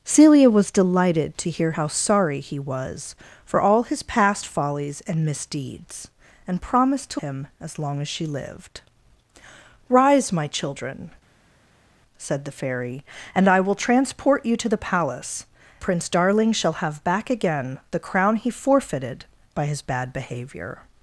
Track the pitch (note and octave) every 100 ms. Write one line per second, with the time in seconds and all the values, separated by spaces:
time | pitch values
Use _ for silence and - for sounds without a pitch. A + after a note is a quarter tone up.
0 | - - D4+ D4 C4 G#3+ G3 - F#3 F3+
1 | F3+ E3 C#3+ - F3 D#3 E3 D#3+ D3+ -
2 | - G3+ F3 C#3 C#3+ C#3+ C#3 C3 C3 -
3 | - - - - - G3 G3 A3 A#3+ D4+
4 | - - G3+ G3+ - - D3 C#3+ C#3+ C#3+
5 | - D#3+ D#3 C#3+ - D3+ B2+ - - -
6 | - _ _ _ - F#3 - B3 C4 C4+
7 | - - D3 C3+ C#3 _ D#3 - D3 C#3+
8 | C#3+ - D#3+ C#3 - - - - _ _
9 | _ _ _ _ - - - _ _ B3
10 | C4+ C#4+ - E3 D3 - D3 C#3 B2+ -
11 | F3+ - _ _ _ _ _ _ _ _
12 | _ _ - C#3 C#3+ - C#3 B2+ B2 C3
13 | - - - - F#3+ F#3 F#3+ G3+ - B3
14 | C4+ - C#4+ C#4+ A#3 A#3 A3+ G#3 - F3+
15 | D3+ B2+ - - - _ - _ - F3
16 | - F3+ F3+ G#3+ A3 G#3+ E3+ D#3 E3 D3+
17 | F3 F#3+ A3 A#3+ F3+ D3+ B2+ C3+ _ E3
18 | - F#3+ G3 A3+ B3 - C4+ C4+ - C#3
19 | B2+ C3+ - _ _ - D3 D3 - B2+
20 | B2+ B2+ B2 B2 B2 - F2+ - - _